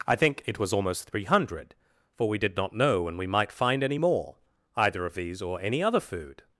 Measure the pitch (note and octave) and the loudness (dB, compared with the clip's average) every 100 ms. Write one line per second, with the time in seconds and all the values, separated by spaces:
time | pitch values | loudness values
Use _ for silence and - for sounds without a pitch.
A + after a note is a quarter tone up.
0 | - A#2+ D#3 C#3+ - A2 G2 G2+ F#2+ F2+ | 0 2 2 2 -8 -2 0 2 0 -2
1 | - G#2+ G2 G3+ E3 D#2+ C2 - _ _ | -4 -8 2 2 2 -6 -12 -20 _ _
2 | _ _ A2 G#2+ G#2 F#2 F#2+ G#2+ C#3 G2 | _ _ 0 2 0 0 -2 2 2 2
3 | E2+ F2 F#2 G2+ G#2 - B2 C3+ C3+ C#3+ | 0 -4 0 2 2 0 0 2 0 0
4 | F3 C3 - - _ _ _ - G#2 F#2+ | 2 0 -4 -16 _ _ _ 2 2 2
5 | F2 F#2+ F2 F#2 F2+ F2+ G2 C3+ G#3 A3+ | -4 -4 -6 -6 -6 -4 -2 0 0 0
6 | - F2+ D2 C2+ _ | -2 -10 -10 -18 _